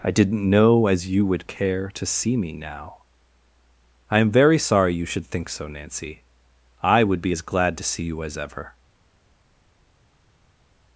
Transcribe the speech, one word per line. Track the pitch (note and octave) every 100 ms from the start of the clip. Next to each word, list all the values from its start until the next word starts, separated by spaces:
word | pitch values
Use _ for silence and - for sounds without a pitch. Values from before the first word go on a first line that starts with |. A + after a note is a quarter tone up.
"I | G#2+
didn't | G#2 G2 G#2+ G2
know | G2+ A2+ A#2 G#2+
as | F#2+ F#2
you | F#2+ G2+
would | F2+ -
care | - G2 F#2 G2
to | - G2
see | - A2
me | B2 E2+
now." | D#2 D2+ D2+ D2+ - _ _ _ _ _ _ _ _ _ _ _
"I | G#2+
am | A2
very | A#2 D3 D#3+
sorry | - G2+ F#2
you | F2
should | E2+ G2 E2
think | F2+ E2
so, | - D2+
Nancy; | D2 D2 - D#2 D#2 _ _ _ _ _ _
I | F2+ A2
would | G#2+ F2+
be | F#2
as | E2+
glad | - F#2 F2+ D#2+
to |
see | D#2 -
you | E2+ D#2+
as | D#2+ D#2
ever. | D2 - D2 _ _ _ _ _ _ _ _ _ _ _ _ _ _ _ _ _ _ _ _ _ _